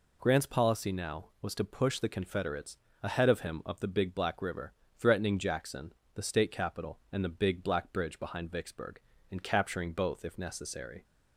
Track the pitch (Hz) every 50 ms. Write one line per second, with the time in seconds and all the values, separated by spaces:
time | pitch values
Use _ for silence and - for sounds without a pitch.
0 | _ _ _ _ - 123 131 139 139 - - 127 117 113 113 - - 101 95 92
1 | 87 80 76 78 - - _ _ - 107 - - 104 - - - 131 131 - -
2 | - 110 - 101 90 - - 104 92 78 73 71 73 - - _ _ _ _ _
3 | - 104 - - 127 127 117 - - 85 80 78 - - - - - 98 92 104
4 | 98 90 - 98 90 85 - - 98 90 85 - 69 78 _ _ _ _ _ _
5 | - 120 113 98 107 104 101 95 95 95 82 82 - - - 67 71 85 - _
6 | _ _ _ - - - - 113 110 - - - 95 85 - - 82 78 78 _
7 | _ _ - 101 92 87 82 - 104 98 90 87 87 95 90 87 - - - 95
8 | 85 80 - _ - - - 85 87 82 87 85 - - - - 55 - - -
9 | _ _ _ _ _ _ 95 92 - - - 101 98 - - 92 87 85 82 -
10 | 95 87 69 - - 82 - - 92 82 - - 87 - - - 64 58 65 -
11 | _ _ _ _ _ _ _